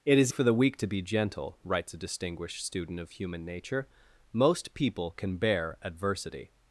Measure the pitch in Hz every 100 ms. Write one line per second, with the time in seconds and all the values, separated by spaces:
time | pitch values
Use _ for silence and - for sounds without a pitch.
0 | 147 139 127 - 123 117 131 - 104 98
1 | 90 107 104 - 73 - 87 90 - 82
2 | 90 - 90 85 85 - - 95 82 87
3 | 85 - 95 85 85 87 - 135 135 _
4 | - _ _ 113 139 175 - - 135 101
5 | 85 - 98 90 110 95 82 76 92 82
6 | 98 95 - 69 - _ _